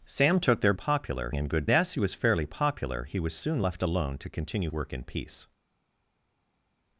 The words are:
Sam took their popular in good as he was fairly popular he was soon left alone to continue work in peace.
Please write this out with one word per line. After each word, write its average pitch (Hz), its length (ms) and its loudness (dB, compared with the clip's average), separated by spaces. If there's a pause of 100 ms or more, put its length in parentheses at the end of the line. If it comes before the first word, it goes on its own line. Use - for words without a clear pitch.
Sam 165 340 4
took 120 220 4
their 104 120 6
popular 65 640 -2
in 73 120 0
good 76 220 0
as 165 240 4
he - 60 0
was 98 160 2
fairly 95 300 2
popular 64 580 -4
he - 160 -4
was 82 160 -2
soon 147 260 -2
left 92 220 -2
alone 82 360 0
to - 120 -10
continue 85 400 -2
work 78 220 -4
in 65 100 -6
peace. - 440 -6 (1500)